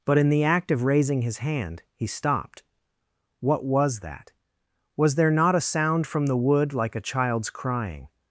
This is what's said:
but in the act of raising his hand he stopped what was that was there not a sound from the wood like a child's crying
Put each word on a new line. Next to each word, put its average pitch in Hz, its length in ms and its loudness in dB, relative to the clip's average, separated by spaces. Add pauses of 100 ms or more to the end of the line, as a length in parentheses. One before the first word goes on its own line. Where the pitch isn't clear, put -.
but 147 120 4
in 147 120 6
the 147 140 4
act 170 280 0
of 123 120 0
raising 139 380 2
his 117 180 -4
hand 117 440 -6 (120)
he 113 120 -6
stopped - 560 -4 (760)
what 135 240 0
was 135 360 0
that 80 320 -14 (680)
was 151 180 2
there 160 160 4
not 165 240 2
a 165 60 2
sound 160 440 0
from 147 220 -2
the 131 100 2
wood 143 360 2
like 113 220 -2
a 110 60 -4
child's 120 480 -2
crying 101 580 -6 (240)